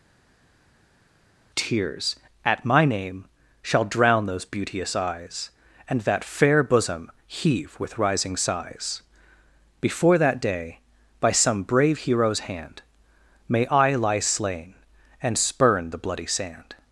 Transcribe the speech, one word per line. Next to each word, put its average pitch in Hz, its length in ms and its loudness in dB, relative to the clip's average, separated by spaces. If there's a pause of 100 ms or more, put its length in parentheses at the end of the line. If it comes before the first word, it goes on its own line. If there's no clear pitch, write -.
(1500)
Tears, 92 600 -4 (280)
at 113 200 0
my 139 200 4
name, 95 420 -4 (340)
shall 113 240 0
drown 113 420 4
those 92 180 -6
beauteous 98 500 -6
eyes, 87 560 -6 (360)
And 127 140 -2
that 101 240 -2
fair 147 380 4
bosom 90 480 0 (160)
heave 101 520 -2
with 98 180 -8
rising 98 380 0
sighs! - 680 -6 (800)
Before 165 360 4
that 131 220 2
day, 85 400 -4 (400)
by 117 120 4
some 107 320 0
brave 139 360 2
hero's 117 440 0
hand 82 400 -12 (680)
May 117 180 2
I 139 300 2
lie 107 240 0
slain, 92 540 -4 (480)
and 113 160 -2
spurn 95 520 2
the 82 80 -8
bloody 85 280 -6
sand. - 500 -8 (160)